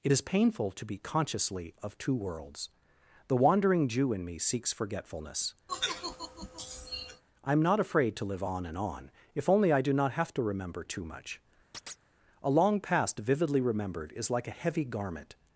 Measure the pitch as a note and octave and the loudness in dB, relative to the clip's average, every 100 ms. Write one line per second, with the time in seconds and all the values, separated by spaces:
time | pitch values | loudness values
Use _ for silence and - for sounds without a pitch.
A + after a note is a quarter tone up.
0 | C#3 C#3 - F#3+ A#3 - G#2 - G#2+ G2 | 4 2 4 4 4 2 -4 -4 -8 -8
1 | - D#3 D#3+ G#2 - F#2+ E2 _ G#2 - | 0 0 0 -2 -4 -4 -8 _ -10 -6
2 | - C3 G2 E2 C#2+ C#2+ - _ _ _ | -2 -2 -2 -6 -10 -12 -14 _ _ _
3 | _ - - B2+ C3+ G3 G3 F3+ C3+ A2+ | _ -20 0 6 6 6 6 4 4 2
4 | C3+ G2 F2 E2 - B2 - - G#2 G2 | 2 0 -4 -4 -2 -2 -4 -4 -4 -4
5 | - D#2+ D2+ - - - - - - - | -6 -10 -8 -6 -8 -8 -10 -4 -4 -6
6 | F4+ - E4 E4+ - E4 - - - - | -10 -10 -14 -14 -16 -14 -14 -14 -12 -14
7 | - - _ _ C3+ D3+ D#3+ G#3+ G#3 E3 | -14 -20 _ _ 0 2 4 2 2 2
8 | A#2+ G#2 G2 F#2+ F#2+ F#2 E2+ E2 G2+ C#2 | 2 0 -6 -2 -2 -2 -4 -4 -4 -6
9 | C2+ _ _ D3+ D#3 G3+ G3 C#3+ C3+ C#3 | -14 _ _ -2 4 6 6 4 4 2
10 | C#3 D#3+ E3 - A2 G2 F2+ F2 - - | 2 0 -2 0 0 -2 -4 -8 -8 -8
11 | D#2+ C2+ - - _ _ _ - - - | -8 -10 -12 -16 _ _ _ -18 -16 -18
12 | _ _ _ _ C3+ C#3+ G3 G#3 - F3 | _ _ _ _ 2 4 4 2 2 0
13 | A2+ - A2 C#3 D#3+ C#3+ B2 G#2+ G2+ E2 | 0 -2 0 0 2 2 2 0 -2 -6
14 | D#2 - A2 A#2+ A#2+ - E3+ E3 C3 A2 | -8 -8 -2 -2 -4 -4 -2 -2 -4 -4
15 | G2+ D#2+ C#2 - _ | -4 -6 -12 -20 _